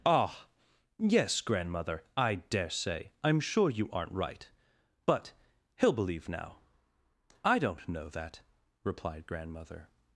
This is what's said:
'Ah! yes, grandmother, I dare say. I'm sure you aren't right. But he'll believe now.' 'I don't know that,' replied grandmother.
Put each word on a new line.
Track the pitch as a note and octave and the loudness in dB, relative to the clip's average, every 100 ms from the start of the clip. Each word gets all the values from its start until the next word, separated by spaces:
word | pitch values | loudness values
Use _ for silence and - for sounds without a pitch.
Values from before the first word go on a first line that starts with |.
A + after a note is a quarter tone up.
'Ah! | D#3+ D#3+ F#2+ - - _ _ _ _ - | 6 4 4 -4 -20 _ _ _ _ 0
yes, | G#3+ G#3+ A#2 - | 4 4 4 -2
grandmother, | - G2 F2 E2+ E2+ E2 _ - | 0 0 0 -4 -4 -6 _ 0
I | A#2+ | 0
dare | G2 - G#2 E2+ | 0 -2 -2 -2
say. | - G2 E2 - _ | -4 -4 -6 -8 _
I'm | D3+ D#3 | 2 2
sure | - A3 F#3 | 2 2 2
you | G#2+ G#2 | 2 -2
aren't | F#2 E2 | -2 -2
right. | F2+ E2 - - _ _ _ _ _ | -2 -4 -6 -20 _ _ _ _ _
But | - C#3+ - _ _ _ _ - | 0 0 -2 _ _ _ _ 2
he'll | B3 | 2
believe | A#2 F#2 E2 E2 | 4 -2 -2 -6
now.' | E2 D#2+ - _ _ _ _ _ _ _ - | -8 -8 -14 _ _ _ _ _ _ _ -2
'I | G3+ B3 | 0 2
don't | B2 E2 - | 2 -2 -6
know | E2 D2+ | -6 -6
that,' | E2 D#2+ - _ _ _ _ | -8 -10 -12 _ _ _ _
replied | G2 F2 E2+ D#2 - | -6 -4 -6 -8 -8
grandmother. | E2 D#2+ D#2+ D#2+ E2 E2 _ _ | -8 -8 -12 -14 -16 -18 _ _